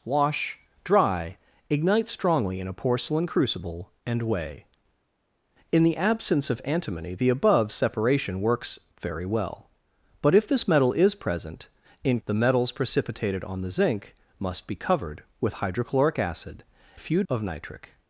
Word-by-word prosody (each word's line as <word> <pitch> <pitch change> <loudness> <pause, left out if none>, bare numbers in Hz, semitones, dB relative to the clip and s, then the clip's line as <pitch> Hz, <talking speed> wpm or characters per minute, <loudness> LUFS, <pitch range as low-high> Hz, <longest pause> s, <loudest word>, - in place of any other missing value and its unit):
Wash, 145 +4 0 0.3
dry, 85 -3 +2 0.3
ignite 190 +10 +2
strongly 155 - 0
in 95 - -6
a 95 - -6
porcelain 130 - 0
crucible, 90 - -2
and 120 -1 -2
weigh. 110 -8 -4 1.1
In 165 0 +6
the 165 -1 +3
absence 185 -6 +1
of 125 0 -2
antimony 100 - -3
the 125 +7 +2
above 125 - +4
separation 115 -3 0
works 120 +3 0 0.2
very 85 0 -6
well, 105 -1 -4 0.5
but 145 +5 +5
if 210 +1 +6
this 265 -4 +2
metal 145 -8 +5
is 195 +4 +5
present 85 - -6 0.4
in 125 -3 +2
the 105 - -2
metals 125 +2 +3
precipitated 110 -7 0
on 95 0 -7
the 95 0 -5
zinc - - 0 0.2
must - - -5
be - - -5
covered 75 - -2 0.2
with - - -1
hydrochloric 125 - 0
acid 85 -2 -3 0.3
a - - -26
few 175 +5 0
of 120 -4 -2
nitric. 80 -7 -9
120 Hz, 145 wpm, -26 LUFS, 95-150 Hz, 1.1 s, In